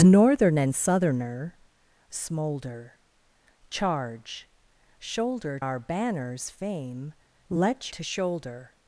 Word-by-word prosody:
Northern 200 - +9
and 135 -2 +3
Southerner, 150 -4 +1 0.6
smolder; 140 -7 -5 0.8
Charge! 130 - -3 0.5
shoulder 225 - -3
our 130 -1 -3
banner's 135 - -4
fame, 150 -8 -8 0.4
let 195 +9 0
to 165 - -9
shoulder! 155 - -4
155 Hz, 80 wpm, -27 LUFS, 130-190 Hz, 0.8 s, Northern